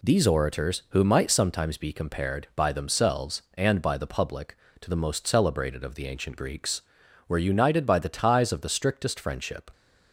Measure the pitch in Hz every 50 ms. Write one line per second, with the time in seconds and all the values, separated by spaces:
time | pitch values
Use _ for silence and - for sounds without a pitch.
0 | - - 165 202 147 101 82 78 76 76 - - 76 85 92 - _ _ - 95
1 | 98 98 110 165 - - - - 107 90 - 92 78 80 78 - - 78 - -
2 | 82 76 - 78 71 67 69 71 71 _ _ - 78 73 69 71 71 67 - -
3 | 117 101 69 69 67 - - - _ _ _ - 95 107 104 90 78 80 73 69
4 | - - - - 90 69 69 67 71 - - _ _ _ _ - - - 87 82
5 | 80 78 76 - - - - 117 101 82 69 69 65 67 65 64 65 67 67 69
6 | 69 65 67 64 - - 65 - 67 65 71 - - - - - _ _ _ _
7 | _ _ - - _ _ 87 85 85 95 98 101 123 147 156 170 143 120 95 87
8 | 85 90 - - - 113 120 123 123 - 107 76 - 80 - - - 135 - _
9 | - - - - - 80 67 65 - - - - _ - - _ _ _ _ _
10 | _ _